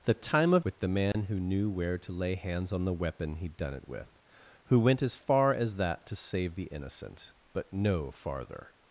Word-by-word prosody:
The 115 - +5
time 160 +3 +4
of 180 - +5
with 95 0 -5
the 95 - +1
man 100 +2 +1
who 100 -1 -3
knew 95 +3 0
where 90 -2 -1
to 90 +2 -11
lay 90 +1 -2
hands 90 0 -4
on 90 -1 -1
the 95 - +1
weapon 80 -2 -4
he'd 85 -2 -9
done 70 - -4
it 65 - -13
with, - - -12 0.4
who 125 - +6
went 130 +3 +6
as 130 -4 +1
far 135 -1 +5
as 115 -6 -1
that 90 -4 -2
to - - -7
save 90 -2 -1
the 90 0 -7
innocent, 70 -4 -10 0.2
but - - -6
no 95 -9 0
farther!" 70 -3 -9
95 Hz, 215 wpm, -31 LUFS, 85-105 Hz, 0.4 s, who